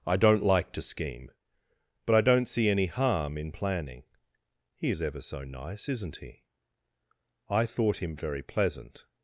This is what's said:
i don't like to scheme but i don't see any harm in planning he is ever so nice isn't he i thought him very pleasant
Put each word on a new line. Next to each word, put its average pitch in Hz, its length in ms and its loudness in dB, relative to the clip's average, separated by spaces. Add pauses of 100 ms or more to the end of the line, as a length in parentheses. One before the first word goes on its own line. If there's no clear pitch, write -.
i 90 120 2
don't 107 260 6
like 95 300 4
to - 80 -6
scheme 65 500 -8 (720)
but 113 100 4
i 110 80 6
don't 123 260 4
see 110 220 2
any 98 160 4
harm 87 520 0
in 78 140 -6
planning 76 540 -6 (720)
he 147 160 -4
is 85 120 -2
ever 73 200 -4
so 69 220 -10
nice 67 460 -10
isn't 107 280 -6
he - 260 -16 (1040)
i 110 160 2
thought 110 320 0
him 80 180 -4
very 73 280 -4
pleasant 80 600 -2 (200)